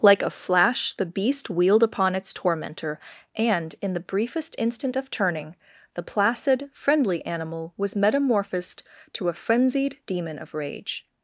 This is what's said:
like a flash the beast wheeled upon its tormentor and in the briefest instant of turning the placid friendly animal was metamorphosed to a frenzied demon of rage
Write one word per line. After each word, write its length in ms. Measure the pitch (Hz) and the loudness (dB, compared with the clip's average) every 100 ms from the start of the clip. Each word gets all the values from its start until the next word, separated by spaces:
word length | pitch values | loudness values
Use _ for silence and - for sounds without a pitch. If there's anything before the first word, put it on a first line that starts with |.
like 200 | 202 202 | 8 6
a 80 | 143 | 2
flash 640 | - - 180 196 254 - | -6 0 4 4 2 -6
the 120 | - | -4
beast 440 | 175 190 208 277 - | -4 0 0 0 -2
wheeled 320 | 170 180 214 | 2 4 4
upon 320 | 220 220 185 | 4 2 0
its 180 | 185 - | 0 -6
tormentor 680 | - 185 160 160 - 156 151 - - _ | -2 -2 -2 -6 -8 -8 -8 -12 -20 _
and 400 | - 233 180 160 - | -2 0 0 -2 -6
in 100 | 196 | -4
the 60 | 175 | -4
briefest 560 | - 196 240 330 311 - | -2 -2 -2 -4 -8 -4
instant 380 | 226 240 262 | -4 -2 -4
of 160 | 262 262 | -4 -6
turning 440 | - 190 160 156 - _ - _ | -2 0 -2 -10 -16 _ -20 _
the 80 | - | -10
placid 720 | 165 220 202 240 - 262 277 | -4 2 2 2 0 0 0
friendly 500 | - - 311 226 170 | -4 0 2 2 -2
animal 500 | - 170 160 165 165 - | -4 -6 -6 -8 -10 -4
was 180 | 202 | -4
metamorphosed 880 | 202 202 277 277 214 202 180 175 - _ - - | 2 2 4 2 2 0 -4 -4 -8 _ -20 -18
to 160 | - 175 | -4 -4
a 60 | |
frenzied 640 | 165 - 233 254 269 269 - - | -2 0 2 4 2 -2 -6 -4
demon 320 | 180 165 151 | -4 -4 -8
of 160 | 156 | -8
rage 520 | 151 147 - 196 - _ _ | -6 -6 -8 -8 -10 _ _